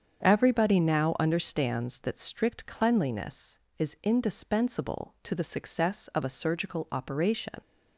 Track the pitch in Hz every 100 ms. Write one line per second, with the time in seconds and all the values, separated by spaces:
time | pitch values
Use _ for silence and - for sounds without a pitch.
0 | _ _ 185 208 254 240 214 190 160 156
1 | 156 - 156 170 - - 127 117 123 -
2 | - - - - 233 - - - 226 233
3 | 139 107 - - - - _ _ 156 -
4 | 202 240 226 - - 214 240 - 131 -
5 | - _ - 175 165 - - - 170 202
6 | - 156 135 - 160 170 - 165 - 131
7 | - 139 185 226 - - _ _ _